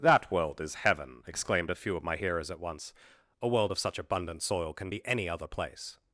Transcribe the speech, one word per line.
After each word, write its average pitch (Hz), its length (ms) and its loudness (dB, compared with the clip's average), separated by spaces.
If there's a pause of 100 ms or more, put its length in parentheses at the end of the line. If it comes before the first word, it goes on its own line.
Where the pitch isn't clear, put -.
"That 151 300 6
world 82 280 2
is 78 220 -8
heaven," 71 460 2
exclaimed 87 420 0
a 90 60 0
few 101 200 -2
of 80 80 -4
my 82 140 -2
hearers 82 340 -2
at 85 100 -10
once. 82 340 -8 (480)
"A 120 80 0
world 107 240 4
of - 80 -2
such - 180 -2
abundant 87 460 -4
soil 85 320 -2
can 95 160 -8
be 101 180 -6
any 117 220 0
other 80 180 -4
place." - 520 -8 (160)